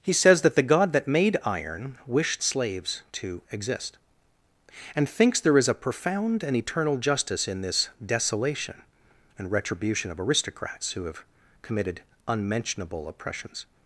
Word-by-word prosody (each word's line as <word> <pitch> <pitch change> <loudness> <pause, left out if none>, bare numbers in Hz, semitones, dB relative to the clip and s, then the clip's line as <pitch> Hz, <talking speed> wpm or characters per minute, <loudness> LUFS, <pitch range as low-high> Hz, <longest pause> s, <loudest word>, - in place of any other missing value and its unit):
He 185 - 0
says 185 0 +8
that 160 -3 +5
the 145 - +6
God 160 +6 +4
that 145 0 +2
made 170 +10 +4
iron 100 - -5
wished 145 +7 0
slaves 100 - -1
to 90 -2 -8
exist, 105 -2 -5 1.0
and 150 -2 +1
thinks 230 - +4
there 150 -4 +6
is 130 - +4
a - - +3
profound 200 - -2
and 130 - -1
eternal 150 +5 0
justice 140 +2 0
in 95 -1 -6
this 95 -1 +1
desolation 115 +4 -1 0.6
and 95 +1 -9
retribution 105 +1 -2
of - - -11
aristocrats - - -1
who - - -8
have - - -10 0.4
committed 100 -6 -4 0.3
unmentionable 100 -7 -3
oppressions. - - -9
130 Hz, 145 wpm, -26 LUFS, 105-155 Hz, 1.0 s, says